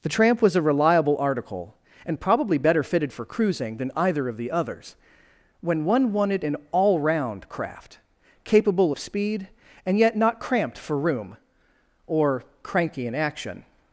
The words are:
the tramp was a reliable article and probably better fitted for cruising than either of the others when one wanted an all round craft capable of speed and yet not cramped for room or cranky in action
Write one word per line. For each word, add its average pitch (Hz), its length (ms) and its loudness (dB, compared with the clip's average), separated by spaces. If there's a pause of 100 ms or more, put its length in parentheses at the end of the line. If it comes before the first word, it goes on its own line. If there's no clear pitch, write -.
the 160 60 -4
tramp 226 320 4
was 190 140 4
a 180 60 4
reliable 151 560 4
article 113 580 -4 (300)
and 160 140 -4
probably 202 380 2
better 156 260 2
fitted 160 300 -2
for 117 120 -10
cruising 143 520 -2
than 131 180 -6
either 147 320 0
of 113 100 -6
the 120 140 -6
others 139 440 -6 (680)
when 160 240 -2
one 233 260 2
wanted 196 320 -2
an 151 120 -2 (160)
all 190 280 2
round 143 500 -2
craft - 500 -12 (440)
capable 196 480 4
of 139 100 -2
speed 202 500 -6 (360)
and 190 140 0
yet 226 180 4
not 226 220 2
cramped 180 400 -2
for - 180 -4
room 120 400 -2 (680)
or 147 380 0 (180)
cranky 160 440 -2
in 113 80 -6
action 131 500 -6 (280)